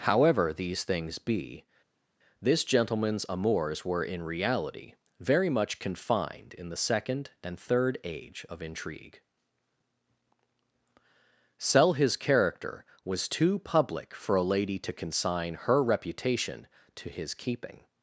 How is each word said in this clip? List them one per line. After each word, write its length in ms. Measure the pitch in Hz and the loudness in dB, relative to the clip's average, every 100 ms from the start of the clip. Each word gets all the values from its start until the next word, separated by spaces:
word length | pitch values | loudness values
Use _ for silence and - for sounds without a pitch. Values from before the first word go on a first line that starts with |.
However 500 | - 107 156 127 85 | 4 6 6 4 0
these 320 | 78 90 90 | 0 -4 -4
things 360 | - 90 80 - | -2 -2 -2 -6
be, 440 | - 107 64 65 _ _ _ _ _ _ _ _ | -2 -2 -4 -14 _ _ _ _ _ _ _ _
this 220 | 110 160 | 0 2
gentleman's 640 | - 127 113 110 107 107 - | 4 2 4 0 0 -2 -4
amours 560 | 90 107 101 76 78 | 0 2 2 0 -4
were 200 | 90 87 | -2 -2
in 180 | - 90 | -2 -4
reality 720 | 82 82 101 123 73 - - _ _ _ | -6 -2 0 0 -4 -8 -18 _ _ _
very 300 | 92 156 190 | 2 2 4
much 320 | 123 104 - | 2 0 -2
confined 760 | 101 90 - 110 78 - - | -6 -6 0 0 0 -8 -18
in 140 | - 87 | -14 -10
the 80 | 85 | -6
second 540 | - 110 - 131 139 _ | 0 0 0 -6 -6 _
and 160 | 90 87 | -10 -10
third 400 | - 123 127 127 | 0 2 2 -2
age 420 | 90 76 60 - - | -8 -8 -10 -16 -14
of 140 | 85 | -10
intrigue; 580 | 82 80 - 78 - - _ _ _ _ _ _ _ _ _ _ _ _ _ _ _ _ _ _ _ _ _ _ _ _ | -10 -8 -10 -12 -16 -20 _ _ _ _ _ _ _ _ _ _ _ _ _ _ _ _ _ _ _ _ _ _ _ _
sell 360 | - 135 175 | 4 6 6
his 200 | 139 135 | 6 2
character 720 | - - 135 92 - - - - _ | 2 4 4 4 0 -10 -10 -18 _
was 220 | - 92 - | -4 -4 -4
too 320 | - 165 196 | 0 2 2
public 560 | - 165 135 80 - | 2 2 2 -4 -8
for 220 | - - 98 | -10 2 2
a 60 | |
lady 360 | 92 98 101 95 | 4 2 0 -4
to 140 | - | -6
consign 600 | - 82 - 92 87 85 | -6 -4 -2 -2 -2 -2
her 280 | 80 - 135 | -4 2 2
reputation 840 | 120 104 87 - 127 123 - 62 - _ _ | 4 0 0 -4 -2 -2 -4 -8 -14 _ _
to 140 | - - | -14 -12
his 260 | - 78 | -8 -8
keeping. 460 | - - 120 - - _ _ | -6 -6 -6 -8 -16 _ _